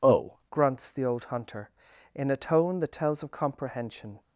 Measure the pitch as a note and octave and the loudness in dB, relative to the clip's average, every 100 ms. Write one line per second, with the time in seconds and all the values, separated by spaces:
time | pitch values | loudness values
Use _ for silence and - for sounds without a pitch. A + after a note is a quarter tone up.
0 | C#3 F2 B1+ - _ D3+ C#3+ C3 - - | 8 6 2 -18 _ 2 2 2 -6 -2
1 | B2+ A#2+ - B2 A#2 G#2 G#2 _ - - | -2 -2 -4 -8 -6 -12 -12 _ -20 -20
2 | - - C#3 C#3 - E3 F3 F#3 D#3 - | -18 -4 -2 -2 4 4 4 0 -4 0
3 | D3+ D3 D3 - C#3+ C3 C3 B2 A#2 - | -2 0 -6 -4 -4 -2 -8 -6 -8 -10
4 | G#2+ G#2 _ | -14 -16 _